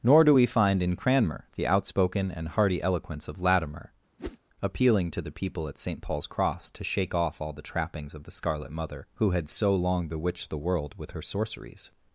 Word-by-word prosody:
Nor 145 Hz, +7 st, +9 dB
do 150 Hz, -1 st, +8 dB
we 130 Hz, -3 st, +8 dB
find 100 Hz, -5 st, +3 dB
in 90 Hz, 0 st, +1 dB
Cranmer 130 Hz, -, +1 dB
the -, -, -1 dB
outspoken 95 Hz, 0 st, +2 dB
and 80 Hz, -1 st, -6 dB
hearty 95 Hz, 0 st, +2 dB
eloquence 85 Hz, -4 st, -2 dB
of 90 Hz, -, -9 dB
Latimer, 90 Hz, -5 st, +1 dB, 0.7 s
appealing 110 Hz, -9 st, +3 dB
to -, -, -4 dB
the -, -, -9 dB
people 85 Hz, -5 st, -5 dB
at 70 Hz, -, -11 dB
Saint -, -, -1 dB
Paul's 75 Hz, -, -4 dB
Cross -, -, -2 dB
to -, -, -10 dB
shake 95 Hz, -2 st, -1 dB
off 85 Hz, -3 st, -1 dB
all 75 Hz, 0 st, -4 dB
the 75 Hz, +1 st, -13 dB
trappings 80 Hz, -3 st, -5 dB
of 75 Hz, -1 st, -12 dB
the -, -, -11 dB
"Scarlet 75 Hz, -3 st, -1 dB
Mother," 80 Hz, 0 st, -7 dB
who 105 Hz, -4 st, +2 dB
had 85 Hz, -4 st, -1 dB
so 100 Hz, -2 st, +4 dB
long 90 Hz, -2 st, 0 dB
bewitched 85 Hz, +3 st, -3 dB
the 75 Hz, -2 st, -5 dB
world 85 Hz, -4 st, -2 dB
with -, -, -10 dB
her -, -, -7 dB
sorceries. -, -, -4 dB
90 Hz, 205 wpm, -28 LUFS, 80-100 Hz, 0.7 s, Nor